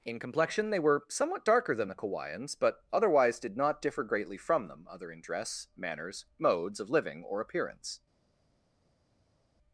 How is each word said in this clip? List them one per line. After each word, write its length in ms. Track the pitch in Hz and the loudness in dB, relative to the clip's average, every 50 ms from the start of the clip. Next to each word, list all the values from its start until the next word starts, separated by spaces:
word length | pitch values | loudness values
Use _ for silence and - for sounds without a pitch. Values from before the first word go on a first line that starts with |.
| _ | _
In 160 | 117 117 117 | -8 -8 -8
complexion 520 | - 127 117 151 160 160 - - 214 214 | -8 -2 2 2 2 2 2 -2 0 0
they 80 | 214 185 | 0 4
were 260 | 147 151 147 143 - _ | 6 6 4 4 2 _
somewhat 360 | - - 285 320 381 392 - | -2 -2 0 0 0 -2 4
darker 300 | - 220 247 233 - 135 | 4 4 4 4 2 0
than 160 | 110 107 95 | 0 0 -2
the 60 | 95 | -4
Kauaians, 600 | - - 101 92 78 67 71 78 95 131 147 - _ | -6 -4 -4 -4 -4 -6 -6 -8 -8 -8 -10 -2 _
but 260 | - 117 - - _ _ | 2 2 2 0 _ _
otherwise 480 | - 185 226 202 156 139 127 120 117 - | 2 4 4 6 6 6 6 6 4 0
did 160 | - 113 98 | -8 -6 -2
not 260 | 120 139 147 151 - | 0 0 0 0 0
differ 220 | - 147 - - 123 | -4 -4 -2 -2 -2
greatly 320 | 104 117 104 98 85 101 | -2 -2 -2 -2 -4 -10
from 320 | 95 - - 165 151 104 76 | -12 0 0 0 0 0 -4
them 180 | 67 73 87 - | -14 -16 -16 -18
other 220 | 87 92 90 82 | -14 -12 -12 -12
in 100 | 82 82 | -12 -14
dress, 460 | 80 - 82 92 113 - - - - _ _ | -8 -6 -4 -4 -4 -6 -8 -10 -12 _ _
manners, 500 | - 92 85 - - 80 92 107 - - _ _ _ | -8 -6 -6 -6 -6 -8 -10 -10 -14 -16 _ _ _
modes 400 | 160 143 101 85 85 101 104 - | 2 2 2 2 0 -6 -6 -8
of 100 | 104 101 | -6 0
living 360 | 143 156 107 80 73 80 - | 0 0 0 -2 -12 -12 -10
or 160 | - 98 101 | -6 -6 -6
appearance. 600 | - - - 175 123 69 50 _ - - - - _ _ _ _ _ _ _ _ _ _ _ _ _ _ _ _ _ _ _ _ _ _ _ _ _ _ _ _ _ _ _ _ _ _ | -6 -4 -4 -6 -6 -6 -8 _ -14 -14 -14 -14 _ _ _ _ _ _ _ _ _ _ _ _ _ _ _ _ _ _ _ _ _ _ _ _ _ _ _ _ _ _ _ _ _ _